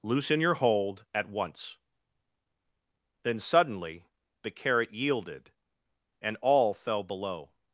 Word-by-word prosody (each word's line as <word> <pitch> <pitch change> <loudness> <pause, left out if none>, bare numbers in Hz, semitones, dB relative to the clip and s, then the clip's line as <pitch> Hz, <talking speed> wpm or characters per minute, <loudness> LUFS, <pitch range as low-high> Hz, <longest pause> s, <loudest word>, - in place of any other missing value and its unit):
Loosen 140 +7 +2
your 170 +1 +4
hold 105 -5 +1
at - - -1
once!" - - -7 1.5
Then 120 -1 -1
suddenly 95 - +1 0.4
The - - -6
carrot 115 -2 0
yielded, 140 +6 -3 0.7
and 110 +1 -3
all 130 -5 +5
fell 105 -2 -3
below. 95 -1 -8
110 Hz, 110 wpm, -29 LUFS, 100-135 Hz, 1.5 s, all